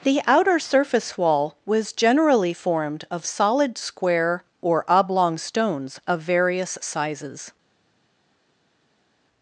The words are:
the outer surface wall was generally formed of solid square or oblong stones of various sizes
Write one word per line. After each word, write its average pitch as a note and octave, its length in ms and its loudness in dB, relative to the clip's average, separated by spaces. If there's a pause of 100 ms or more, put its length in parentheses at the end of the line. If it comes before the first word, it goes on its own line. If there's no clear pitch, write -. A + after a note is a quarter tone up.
the C4+ 220 2
outer F4 320 4
surface - 580 0
wall D#3 480 0
was G#3+ 300 -2
generally A#3 600 2
formed D#3 560 -4
of F3 160 -8
solid A#3 520 0
square F3 640 -2 (180)
or E3 260 0
oblong F#3 500 2
stones D#3+ 680 -4
of F3 140 -2
various F3+ 600 0
sizes D3 720 -8 (1900)